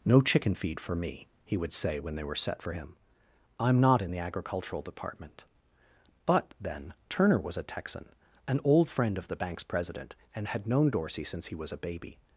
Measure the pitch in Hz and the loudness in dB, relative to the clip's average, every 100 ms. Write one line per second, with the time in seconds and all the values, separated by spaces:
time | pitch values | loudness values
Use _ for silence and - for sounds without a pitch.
0 | 101 127 135 151 107 90 85 78 - 87 | 8 8 8 2 2 0 -4 -6 -6 -4
1 | 85 67 - _ _ 95 82 - 85 73 | -4 -8 -20 _ _ -4 2 4 4 -2
2 | 76 78 73 76 - - - 85 76 - | -6 -6 -6 -2 -2 -2 -8 -8 -10 -18
3 | _ _ _ _ _ - 120 127 131 127 | _ _ _ _ _ -2 2 6 6 4
4 | 90 90 87 90 - 95 - 82 - - | 2 -4 -4 -6 -6 -6 -4 -8 -8 -10
5 | - - 82 - - _ _ _ _ _ | -10 -10 -18 -18 -20 _ _ _ _ _
6 | _ _ - 175 - - - 73 69 - | _ _ 2 2 0 -10 -8 -8 -12 -16
7 | _ - 202 127 80 85 - - - - | _ 2 4 4 0 -6 -6 -10 -8 -10
8 | - _ _ _ - 131 143 156 165 - | -12 _ _ _ -4 0 4 6 4 2
9 | 117 92 - 87 90 82 - 87 85 73 | 0 0 -6 -6 -6 -6 -4 -4 -4 -8
10 | 65 - _ 113 104 113 104 131 151 104 | -12 -18 _ -10 -6 -6 0 2 2 2
11 | 78 - 76 87 - 80 78 73 85 85 | -2 -4 -4 -4 -6 -8 -8 -8 -8 -8
12 | - - _ | -12 -16 _